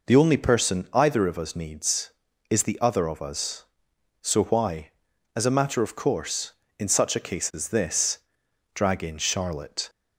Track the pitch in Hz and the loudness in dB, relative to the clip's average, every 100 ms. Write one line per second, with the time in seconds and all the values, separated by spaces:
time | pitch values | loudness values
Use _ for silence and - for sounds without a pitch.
0 | - 127 160 135 - 117 - 92 92 120 | 8 6 8 4 4 2 2 -2 0 2
1 | 151 117 92 82 80 87 80 78 - - | 4 4 0 0 -6 -6 -8 -6 -4 -4
2 | - _ _ _ _ 113 - - 120 110 | -6 _ _ _ _ 0 0 0 0 2
3 | 82 78 71 73 - - _ _ _ _ | -2 -4 -8 -6 -6 -8 _ _ _ _
4 | _ _ - 107 95 113 107 80 78 _ | _ _ 0 0 2 2 0 -6 -12 _
5 | _ _ _ 117 120 135 139 - 107 - | _ _ _ -2 0 2 0 0 -2 -2
6 | 147 95 80 - - _ _ - 98 - | -2 -2 -4 -8 -8 _ _ -8 -2 0
7 | - 117 - 90 - 80 - 113 82 - | 2 -2 -4 -6 -6 -8 -2 -2 0 -2
8 | - - _ _ _ _ _ - 98 92 | -2 -4 _ _ _ _ _ -2 0 0
9 | 85 78 - 101 90 76 71 - - _ | -6 -4 -4 -2 -4 -6 -8 -10 -12 _
10 | _ | _